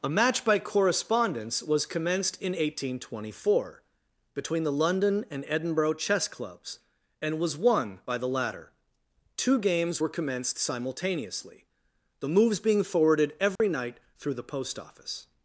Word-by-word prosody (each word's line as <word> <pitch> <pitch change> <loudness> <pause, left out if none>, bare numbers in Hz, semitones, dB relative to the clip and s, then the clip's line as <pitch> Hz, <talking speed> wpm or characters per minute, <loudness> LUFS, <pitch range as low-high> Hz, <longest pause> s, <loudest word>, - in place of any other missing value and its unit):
A 135 - -1
match 235 - +4
by 215 -3 +5
correspondence 195 - +1
was 150 -1 +1
commenced 185 +2 -1
in 185 -1 -2
eighteen 140 -4 -2
twenty 110 -3 -10
four, 475 +4 +1 0.5
between 165 0 -2
the 150 - 0
London 190 +8 +2
and 140 -2 -7
Edinburgh 155 0 +1
Chess 160 +4 +1
Clubs, - - -11 0.4
and 155 0 -1
was 165 -2 -1
won 165 - +2
by 125 -1 -2
the 125 +1 -3
latter. 130 -1 -3 0.6
Two 265 +1 +3
games 170 -5 +1
were 160 +1 0
commenced 130 -7 -2
simultaneously, 130 +8 -3 0.6
the 140 - -5
moves 210 +5 +5
being 210 -2 +3
forwarded 155 -4 +4
every 200 +1 +3
night 125 -7 -3 0.2
through 145 -1 -3
the 120 - -9
post 135 -3 -5
office. 60 - -10
160 Hz, 150 wpm, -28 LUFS, 140-200 Hz, 0.6 s, by